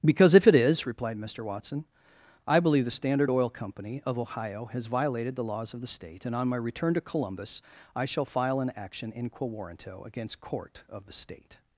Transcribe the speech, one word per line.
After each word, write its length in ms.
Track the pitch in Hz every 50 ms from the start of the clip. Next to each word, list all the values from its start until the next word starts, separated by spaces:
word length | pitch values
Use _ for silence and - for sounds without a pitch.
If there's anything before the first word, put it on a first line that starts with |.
| -
"Because 300 | 151 151 - 190 175 165
if 140 | 294 -
it 80 | - 160
is," 320 | 127 117 135 165 - -
replied 300 | 131 113 - 123 113 113
Mister 260 | 107 110 107 - - 113
Watson, 420 | 107 98 104 - - 139 147 156 _ _ _ _ _ _ _ _ - _ _ _
"I 120 | - 151 170
believe 260 | 170 165 147 139 123
the 60 | 120
Standard 400 | - - - 135 139 139 147 135
Oil 200 | 127 127 127 117
Company 520 | - - 113 95 - - 98 107 120 143 -
of 120 | 135 123
Ohio 500 | 120 117 - - 120 113 107 98 104 120
has 200 | 113 - 127 117
violated 480 | 113 127 123 147 147 123 117 117 127 131
the 80 | 127
laws 300 | 117 110 104 110 113 110
of 80 | - 120
the 80 | 123 120
state, 360 | - - - 82 82 92 -
and 120 | 123 117
on 100 | 120 127
my 80 | 127 123
return 400 | 120 117 117 - - 170 165 170
to 60 | 165
Columbus 600 | - - - 160 123 92 95 92 98 - - - _ - - - - _ _
I 80 | 117 131
shall 200 | 135 - 156 139
file 360 | - - 127 127 131 135 135
an 100 | 131 127 -
action 340 | 107 101 95 - - - 110
in 180 | - 120 120 120
quo 180 | - - 139
warranto 580 | 120 110 107 95 87 85 - - 98 95 92 -
against 340 | 113 - 123 113 107 - _
Court 460 | - - - 110 - - _ - - _
of 160 | - 101 98
the 80 | 98
state." 460 | - - - - 80 - _ _ - _ _ _ _